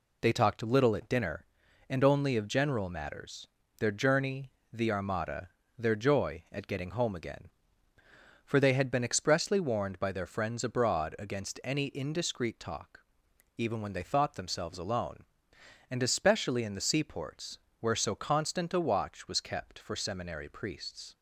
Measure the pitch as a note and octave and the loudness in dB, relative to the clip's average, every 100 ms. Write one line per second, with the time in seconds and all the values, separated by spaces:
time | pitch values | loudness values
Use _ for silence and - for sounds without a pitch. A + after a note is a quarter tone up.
0 | _ _ A#2+ A2 G#2+ - A2+ C3 B2 G2+ | _ _ 2 4 4 2 2 6 6 4
1 | - B2+ F#2 D2 _ _ _ _ _ C3 | 0 -2 0 -6 _ _ _ _ _ 4
2 | C#3 C#3+ C#3+ A#2+ G#2 C3 D3 B2 F#2 E2+ | 6 6 2 0 0 0 2 0 -2 -4
3 | D2 - - - - _ _ _ A2 G#2 | -6 -8 -12 -16 -18 _ _ _ -2 2
4 | C3+ C3+ C3+ C3+ C3+ _ _ A#2 A2+ G2+ | 2 2 0 -6 -12 _ _ -2 0 0
5 | G2 F#2 D2+ C#2+ F#2 _ _ - A2+ G#2+ | -2 -2 -2 -6 -10 _ _ -2 0 2
6 | B2 C#3+ E2+ D#2+ _ G#2 - G2 F2+ G2+ | 4 4 2 -4 _ -12 -6 -6 -4 -2
7 | A#2+ F2+ D2+ - - _ _ _ _ _ | -2 -2 -8 -12 -16 _ _ _ _ _
8 | _ - - - _ C#3+ C3+ C3 C3 B2+ | _ -20 -20 -20 _ 6 6 4 2 0
9 | A#2+ - - D#3+ - G3+ D#3 A2 G2 F#2+ | 0 0 4 4 4 0 2 0 0 -2
10 | G2 F#2 F2 - A2 A#2 B2 B2 A2+ E2+ | -2 -2 -4 -2 -4 -2 -2 2 2 2
11 | D#2 - G2 G2 F#2 - B2 C#3+ C#3 C#3+ | -2 -6 -8 -6 -6 -8 -4 -2 -2 -4
12 | C3+ E3+ E3 - A#2+ - - D#2 - - | -4 -2 -4 -2 -4 -4 -8 -8 -10 -20
13 | _ _ _ _ _ - A#2 A2+ G#2 F#2 | _ _ _ _ _ -4 -4 -2 -4 -6
14 | - C#3+ D3 - F2+ - E2+ F2 F2 A#2 | 0 0 0 -4 -8 -6 -6 -6 -4 -2
15 | F2 - - _ _ _ - - _ B2+ | -2 -10 -20 _ _ _ -20 -20 _ -2
16 | B2 - F#3 G#3+ - A#2+ A2 F#2+ - D#3 | 0 4 4 4 2 -2 -2 -2 0 0
17 | D3+ F#2 D2+ - - - _ _ A2+ A2+ | -2 -8 -10 -10 -14 -14 _ _ 0 0
18 | - G2 - D3+ D#3 - E3+ F#3 D#3 F#2+ | 0 -2 0 0 2 -4 -2 0 2 2
19 | D2+ - - F2+ - G2 - - - G#2+ | 0 -10 -6 -6 -4 -8 -8 -20 -8 -6
20 | - F#2+ F2 D#2 D2 - A2 - - - | -4 -6 -6 -8 -10 -8 -8 -8 -12 -14
21 | - - | -18 -18